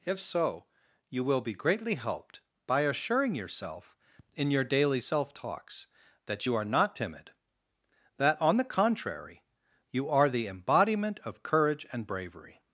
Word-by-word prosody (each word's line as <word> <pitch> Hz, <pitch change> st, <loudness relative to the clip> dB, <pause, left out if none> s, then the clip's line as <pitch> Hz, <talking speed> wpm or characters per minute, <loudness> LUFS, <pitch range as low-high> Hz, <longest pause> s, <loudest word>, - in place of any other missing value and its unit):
If 190 Hz, +2 st, -2 dB
so, 175 Hz, -4 st, -2 dB, 0.4 s
you 125 Hz, 0 st, -2 dB
will 135 Hz, -1 st, +2 dB
be 115 Hz, -, -5 dB
greatly 220 Hz, -, 0 dB
helped 120 Hz, -3 st, -7 dB, 0.2 s
by 130 Hz, +3 st, +3 dB
assuring 235 Hz, -, +1 dB
yourself -, -, -8 dB, 0.4 s
in 145 Hz, -2 st, 0 dB
your 135 Hz, -1 st, +3 dB
daily 135 Hz, +1 st, +3 dB
self 140 Hz, +3 st, -1 dB
talks -, -, -8 dB, 0.4 s
that 105 Hz, +3 st, -4 dB
you 125 Hz, -, +1 dB
are 110 Hz, -2 st, 0 dB
not 105 Hz, -, +2 dB
timid; -, -, -7 dB, 0.9 s
that, 155 Hz, +3 st, +3 dB
on 160 Hz, +6 st, +5 dB
the 260 Hz, -, +3 dB
contrary, 220 Hz, -1 st, -1 dB, 0.5 s
you 130 Hz, +2 st, -2 dB
are 145 Hz, 0 st, +6 dB
the 120 Hz, -4 st, -1 dB
embodiment 205 Hz, -, +2 dB
of -, -, -11 dB
courage 150 Hz, -1 st, +2 dB
and 115 Hz, -3 st, -6 dB
bravery. 95 Hz, -3 st, -9 dB
145 Hz, 150 wpm, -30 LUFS, 125-190 Hz, 0.9 s, are